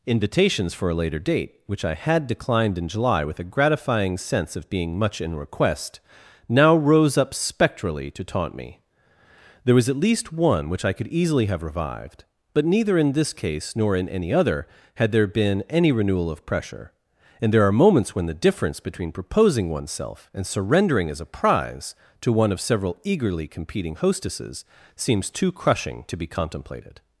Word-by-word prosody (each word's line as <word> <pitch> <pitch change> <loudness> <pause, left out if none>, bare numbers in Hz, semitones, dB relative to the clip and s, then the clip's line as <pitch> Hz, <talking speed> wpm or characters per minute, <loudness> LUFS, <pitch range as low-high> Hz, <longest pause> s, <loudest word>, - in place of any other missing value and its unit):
Invitations 115 - +2
for 90 - -3
a 85 - -1
later 80 -1 -3
date, - - -3
which 100 0 -5
I 80 - -1
had 160 - 0
declined 115 -5 0
in 85 - -5
July 110 -3 +1
with 75 +4 -7
a 90 +1 -9
gratifying 125 -9 +1
sense 95 - -3
of - - -10
being 85 -3 -4
much 110 0 -2
in 80 0 -5
request, 75 -2 -3 0.5
now 150 +7 +8
rose 155 -2 +5
up 135 - 0
spectrally 70 -2 -1
to - - -10
taunt - - -5
me. 60 -1 -14 0.8
There 125 0 +5
was 125 +1 +5
at 140 +6 0
least 225 -6 +1
one 160 - +2
which 90 +1 -5
I 100 -2 +1
could - - -8
easily 160 -7 +2
have 90 -5 -3
revived, 80 -3 -8 0.3
but 150 +1 +3
neither 200 +2 +3
in 150 -3 +4
this 150 +1 0
case 75 -2 -6
nor 105 -3 +1
in 90 -1 -2
any 90 -3 -5
other - - +2 0.3
had 115 -2 +1
there 110 -2 +4
been 100 0 0
any 165 0 +4
renewal 95 - 0
of 80 - -12
pressure, - - -6 0.5
and 115 -1 0
there 110 -2 +7
are 100 - +3
moments 205 - +5
when 90 -4 -2
the 80 - -5
difference 80 - 0
between 85 - -8
proposing 110 - +2
oneself 75 -2 -8
and 95 -1 -7
surrendering 100 - +2
as 70 - -9
a - - -11
prize 65 +1 0 0.3
to 120 - +1
one 110 -2 +3
of 95 - -3
several 95 -7 -1
eagerly 110 - -2
competing 85 +1 -8
hostesses 190 - -3 0.3
seems 95 - 0
too 185 -1 -1
crushing - - -1
to - - -8
be - - -6
contemplated. - - -9
105 Hz, 180 wpm, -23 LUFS, -, 0.8 s, now